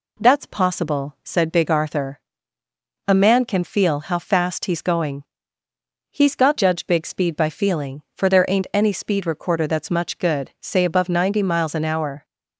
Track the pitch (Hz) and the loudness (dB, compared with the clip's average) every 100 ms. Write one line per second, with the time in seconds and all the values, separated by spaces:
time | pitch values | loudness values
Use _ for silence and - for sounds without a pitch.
0 | _ _ 208 285 - - 180 - 151 143 | _ _ 4 4 -2 -2 -2 0 -2 -2
1 | 139 _ - 175 160 170 165 156 151 151 | -4 _ -4 -2 0 0 2 0 0 -4
2 | 135 139 _ _ _ _ _ _ _ _ | -4 -10 _ _ _ _ _ _ _ _
3 | - 190 202 247 247 185 180 208 185 147 | 0 4 4 4 2 -2 -2 0 0 0
4 | 156 175 - 185 180 - - 170 - 170 | -2 -6 0 0 0 -4 -4 -4 -2 -2
5 | 151 139 - _ _ _ _ _ _ _ | -2 -6 -14 _ _ _ _ _ _ _
6 | _ - 285 - 262 302 185 180 - 170 | _ 0 0 4 0 2 0 0 -2 -2
7 | - - 175 156 156 - 202 165 139 139 | -2 -4 -2 0 -4 0 -2 -2 -4 -10
8 | _ - 190 190 - 196 - 202 214 190 | _ -2 2 4 4 0 0 0 0 0
9 | - 202 175 156 - 165 156 156 - 170 | -2 -2 -2 -4 -2 -2 0 -2 -2 -4
10 | 175 - 175 147 135 _ - 185 180 180 | -4 -2 -2 -2 -6 _ -2 0 2 0
11 | 180 175 185 202 196 170 160 160 156 160 | 0 0 0 0 0 0 -2 -2 -2 -2
12 | 151 139 _ _ _ | -4 -8 _ _ _